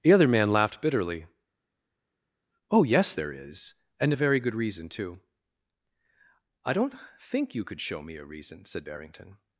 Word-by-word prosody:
The 170 - +10
other 175 -7 +9
man 110 -4 +4
laughed 105 0 +3
bitterly. 85 - -1 1.4
'Oh - - +7
yes, - - +4
there 75 -2 -3
is, 70 +2 -8 0.2
and 145 - +2
a 145 0 +1
very 140 -2 +5
good 120 -2 -3
reason 100 -8 -4
too.' 90 +3 -8 1.4
'I - - 0
don't 250 +8 0 0.3
think 260 +2 -3
you 110 - -4
could - - -12
show - - -5
me 80 +1 -13
a 75 -1 -13
reason,' 75 0 -10
said - - -6
Barrington. 80 +6 -15
105 Hz, 165 wpm, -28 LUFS, -, 1.4 s, The